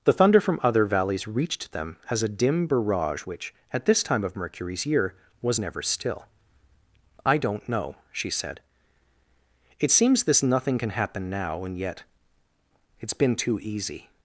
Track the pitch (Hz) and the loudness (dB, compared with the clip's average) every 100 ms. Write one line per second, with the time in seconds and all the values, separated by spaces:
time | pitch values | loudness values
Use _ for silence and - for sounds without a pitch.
0 | - - 190 208 190 170 120 113 104 98 | 4 6 6 4 -4 0 2 2 2 2
1 | 95 98 - 110 165 - - - 80 - | 0 -2 -4 -4 -4 -6 -8 -8 -8 -10
2 | - 113 107 101 123 165 170 127 104 95 | -6 -2 -2 0 2 2 0 0 2 0
3 | 78 73 - 85 - _ _ 127 - 220 | 0 -4 -8 -10 -12 _ _ -2 2 2
4 | - 117 95 92 87 - 90 90 143 147 | 2 0 0 -4 -8 -6 -6 -6 0 0
5 | 95 - _ _ 120 110 90 80 - - | 0 -6 _ _ -2 -2 -2 -4 -6 -4
6 | 123 - - _ _ _ _ _ _ _ | -4 -8 -14 _ _ _ _ _ _ _
7 | _ - 135 147 127 104 - 117 71 - | _ -4 2 2 2 -2 -2 -4 -4 -10
8 | _ - 92 - 73 69 _ _ _ _ | _ -8 -6 -6 -8 -12 _ _ _ _
9 | _ _ _ _ _ _ _ _ 147 - | _ _ _ _ _ _ _ _ 2 4
10 | 240 254 - 143 131 127 - 127 113 117 | 6 4 4 2 4 2 2 -2 -2 -2
11 | 101 98 92 98 87 82 92 90 92 - | -4 -4 -6 -4 -4 -4 -6 -6 -6 -8
12 | - _ _ _ _ _ _ _ _ _ | -18 _ _ _ _ _ _ _ _ _
13 | 113 - 135 120 - 107 107 107 92 76 | -10 0 0 2 -2 -2 -4 -6 -8 -10
14 | - _ | -16 _